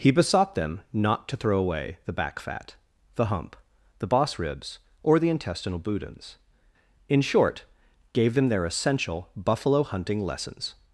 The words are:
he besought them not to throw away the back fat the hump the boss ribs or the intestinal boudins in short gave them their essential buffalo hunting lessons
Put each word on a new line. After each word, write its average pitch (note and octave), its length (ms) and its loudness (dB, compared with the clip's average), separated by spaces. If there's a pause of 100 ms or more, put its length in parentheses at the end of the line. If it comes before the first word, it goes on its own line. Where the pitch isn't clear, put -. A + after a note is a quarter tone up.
he C#3 80 8
besought F3 460 4
them E2 260 -4 (100)
not G#2+ 360 2
to B2+ 100 -8
throw G2+ 220 2
away F2 480 -2
the F#2+ 60 -6
back D#2 260 -4
fat - 340 -10 (400)
the A2+ 140 0
hump G2 320 -4 (400)
the G#2+ 100 -6
boss C3 320 0
ribs D2 400 -6 (240)
or D#3 160 4
the E3 80 2
intestinal G2 500 -4
boudins - 600 -8 (720)
in C#3+ 100 4
short G#3 460 2 (480)
gave A#2 200 2
them C3+ 140 2
their G2+ 160 2
essential F2+ 720 -2
buffalo B2+ 480 0
hunting G#2 380 -4
lessons - 540 -8 (180)